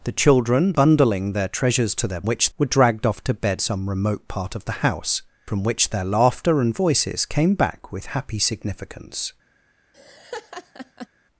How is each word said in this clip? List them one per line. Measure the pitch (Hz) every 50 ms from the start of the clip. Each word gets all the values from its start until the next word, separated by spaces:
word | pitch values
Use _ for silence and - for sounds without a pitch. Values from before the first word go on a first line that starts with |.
| -
The | 185
children, | 185 - - 151 135 127 117 113 120 135 175 196
bundling | 160 - 139 156 156 143 139 117 101 92 95 101 95
their | 104 98
treasures | 92 - - 135 127 - - 117 101 -
to | - -
their | 98 92 85 -
which, | 110 - - - - -
were | - 147
dragged | 127 - 139 131 120 110 107 -
off | 113 104 - -
to | - 117
bed | - - 101 95 -
some | - - 107 98 95 98
remote | 98 95 101 107 104 - -
part | - - 104 92 - -
of | 104 -
the | - 101 -
house, | - 143 175 78 - - - - - - _ _ _
from | - 110 98
which | 95 110 120 - - -
their | - 101 92
laughter | 92 104 107 120 127 - - - 175 160 143
and | 123 117 113
voices | - 190 175 139 - - - - - -
came | _ - 147 156 180 202
back | - - 90 - - - -
with | - 95 -
happy | - - 135 - - 113 104
significance. | - - 113 98 - 107 92 - - - - - - - - - - - - _ _ _ _ _ _ _ _ _ _ _ _ - - - - - - - - 440 - _ - 349 - _ _ - 262 _ _ _ - _ _ _ _ _ _